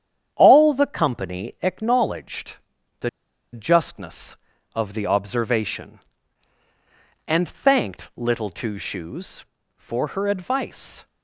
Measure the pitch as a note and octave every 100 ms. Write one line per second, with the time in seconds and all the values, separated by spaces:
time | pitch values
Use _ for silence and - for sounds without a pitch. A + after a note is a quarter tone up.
0 | _ _ _ - F#3 C#4+ D4+ B3+ C#4+ -
1 | D3+ A#2+ F#2 F2+ G2+ _ F#3 - A3 B3
2 | E3 F2 - - - - _ _ _ _
3 | A#2+ _ _ _ _ A#2+ C3+ E3+ - -
4 | E2+ - - - _ _ _ A2+ G#2 G2+
5 | G2 G2+ G2 B2 A2 A#2 G#2+ - - G2+
6 | _ _ _ _ _ _ _ _ _ _
7 | _ _ - D#3+ F3 - C4+ C4+ G#2+ -
8 | - - A#2+ A2+ G#2+ - A#2 G2+ - G2
9 | E2 C3+ F#3+ - - _ _ _ - A#2+
10 | C#3+ G3 G3+ G3 F3 C4+ A#2+ - - -
11 | - _